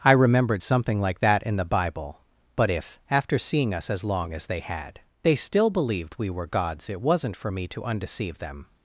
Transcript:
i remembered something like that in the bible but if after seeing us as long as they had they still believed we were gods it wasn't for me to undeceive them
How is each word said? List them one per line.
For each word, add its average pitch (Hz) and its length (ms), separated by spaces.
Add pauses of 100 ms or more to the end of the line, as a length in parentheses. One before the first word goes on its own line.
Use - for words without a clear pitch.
i 135 100
remembered 123 500
something 113 400
like 95 180
that 104 240
in 107 140
the 92 80
bible 82 540 (360)
but 110 140
if 82 300 (100)
after 139 280
seeing 127 360
us 85 160
as 98 140
long 90 280
as 80 160
they 87 140
had 78 400 (240)
they 160 100
still 214 360
believed 113 480
we 104 120
were 87 160
gods 82 420
it 95 140
wasn't 135 340
for - 140
me 95 200
to - 160
undeceive 104 540
them 71 280 (200)